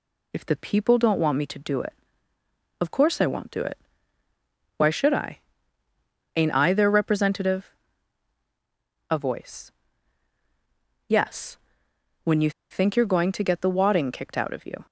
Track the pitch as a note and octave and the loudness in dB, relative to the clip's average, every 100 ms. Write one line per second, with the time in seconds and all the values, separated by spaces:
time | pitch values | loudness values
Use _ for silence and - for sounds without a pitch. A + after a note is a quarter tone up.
0 | _ _ _ - - D3 - G3+ A3 A#3+ | _ _ _ -10 -2 -4 0 0 4 4
1 | A3+ F#3+ D#3 C#3+ D3 - C#3+ C3+ - _ | 4 2 0 0 -4 -8 -4 -4 -4 _
2 | _ _ _ _ _ _ _ _ E3+ - | _ _ _ _ _ _ _ _ -4 2
3 | D#4 - D#3+ B2+ - - - - _ _ | 2 2 -2 -2 -8 -6 -6 -8 _ _
4 | _ _ _ _ _ _ _ _ D3+ - | _ _ _ _ _ _ _ _ 0 2
5 | C#4+ - - - _ _ _ _ _ _ | 0 0 -4 -14 _ _ _ _ _ _
6 | _ _ _ - D#3+ C3+ D#3 F#3+ G#3 G#3 | _ _ _ 0 2 2 2 4 4 2
7 | G#3 G3+ G3 G3+ F#3 F#3+ - _ _ _ | 0 0 0 0 -2 -2 -8 _ _ _
8 | _ _ _ _ _ _ _ _ _ _ | _ _ _ _ _ _ _ _ _ _
9 | _ D#3 C#3+ A#2+ - - - _ _ _ | _ -4 -2 -6 -10 -20 -20 _ _ _
10 | _ _ _ _ _ _ _ _ _ _ | _ _ _ _ _ _ _ _ _ _
11 | _ G#3 - - - - _ _ _ _ | _ 0 0 -8 -16 -20 _ _ _ _
12 | _ _ - D#3 D#3 - _ - G3 A#3+ | _ _ 0 2 0 -4 _ -2 0 0
13 | A3 F3+ F3+ - F#3 F3+ F#3+ F#3 G3 F#3+ | 0 0 0 -2 -2 0 0 2 2 2
14 | C3+ - - - - - - - - | -2 -6 -8 -6 -4 -6 -10 -12 -12